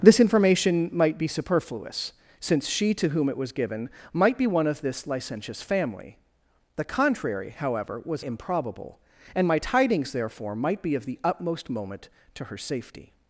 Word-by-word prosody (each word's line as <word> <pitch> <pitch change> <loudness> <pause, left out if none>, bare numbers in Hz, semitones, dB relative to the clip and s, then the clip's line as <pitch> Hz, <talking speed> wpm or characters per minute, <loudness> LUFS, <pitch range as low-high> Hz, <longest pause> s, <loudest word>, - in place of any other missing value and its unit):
This 220 +3 +12
information 190 -6 +6
might 160 -2 +3
be 160 - 0
superfluous, 165 +1 -2 0.3
since 155 -5 +1
she 210 0 +2
to 180 -4 +1
whom 150 -2 +1
it 135 - -5
was 130 -2 -4
given 115 -1 -4 0.2
might 195 +9 +5
be 255 0 +2
one 170 -7 +3
of 150 0 -1
this 135 -3 -3
licentious 125 -6 -6
family. 195 -2 -3 0.6
The - - -3
contrary, 250 - 0
however, 120 -4 -4
was 155 -3 -5
improbable, 135 - -5 0.4
and 185 -1 +4
my 160 -2 +4
tidings, 220 - +2
therefore, 110 -4 -5
might 190 - -1
be 160 -5 -1
of 140 - -3
the 130 -2 -7
utmost 170 -2 -2
moment 100 -3 -7 0.3
to - - -9
her - - -11
safety. - - -8
160 Hz, 165 wpm, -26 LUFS, 130-185 Hz, 0.6 s, This